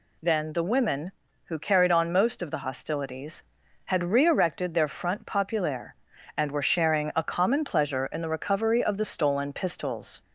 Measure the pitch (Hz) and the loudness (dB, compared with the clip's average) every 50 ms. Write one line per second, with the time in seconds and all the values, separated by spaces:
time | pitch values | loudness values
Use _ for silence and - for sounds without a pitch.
0 | _ _ _ _ - 170 160 156 156 156 151 170 170 180 226 269 247 175 143 139 | _ _ _ _ 0 0 2 2 0 -2 -2 -2 0 2 2 2 2 0 0 -2
1 | 151 185 _ _ _ _ _ _ _ - 170 151 - - 202 185 180 175 175 165 | -4 -8 _ _ _ _ _ _ _ -8 -8 -6 0 2 4 4 6 6 4 2
2 | 165 170 175 185 214 233 - - 175 147 160 139 143 131 131 - - - 151 143 | 2 2 2 2 2 2 0 -4 -4 -6 -6 -4 -4 -4 -4 -4 -2 -2 -2 -2
3 | 143 127 123 131 135 156 - - - _ _ _ _ _ - _ _ - 190 180 | -2 -6 -8 -10 -6 -6 -6 -6 -6 _ _ _ _ _ -20 _ _ -2 -2 0
4 | 175 175 190 254 294 339 302 208 180 165 - - 180 180 156 165 156 147 - - | 0 2 4 4 6 6 4 4 2 2 0 -4 -6 0 2 0 0 0 -2 -4
5 | - 175 196 - - - - 202 196 - 220 214 185 156 135 120 110 - - _ | -4 -4 -4 -4 -8 -4 -2 -2 -2 0 -2 -2 -2 -2 -2 -4 -8 -12 -18 _
6 | _ _ - - - - - - 151 147 139 147 139 - - 180 165 160 156 151 | _ _ -20 -20 -20 -10 -4 -4 -2 0 -2 -2 0 2 2 2 4 2 2 2
7 | 151 151 - 165 156 - - - 180 208 254 302 302 - - 165 147 143 143 131 | 0 0 -2 -2 -4 -2 0 0 2 2 2 0 0 0 2 2 2 2 0 -2
8 | 135 - - 170 170 160 160 156 - - 196 196 226 220 226 240 - - 202 190 | -4 -4 -4 -6 -4 -4 -4 -4 0 -2 0 0 2 2 2 2 0 0 -2 0
9 | 214 208 - - 156 143 143 139 143 143 135 - - 175 - - - 139 120 110 | 0 0 0 2 2 0 2 0 -2 -4 -4 -4 -2 -2 0 0 -2 -4 -4 -2
10 | 104 - - - _ _ | -2 -4 -4 -4 _ _